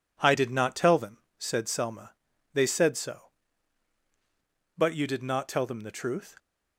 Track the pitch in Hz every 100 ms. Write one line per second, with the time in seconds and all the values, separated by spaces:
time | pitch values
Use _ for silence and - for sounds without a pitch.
0 | _ _ 143 139 127 131 127 - 170 165
1 | 107 110 _ _ - 123 113 - 117 107
2 | 104 _ _ _ _ 139 131 - 165 127
3 | - - - _ _ _ _ _ _ _
4 | _ _ _ _ _ _ _ - 160 160
5 | 139 131 127 131 135 147 127 117 107 -
6 | 123 156 - - _ _ _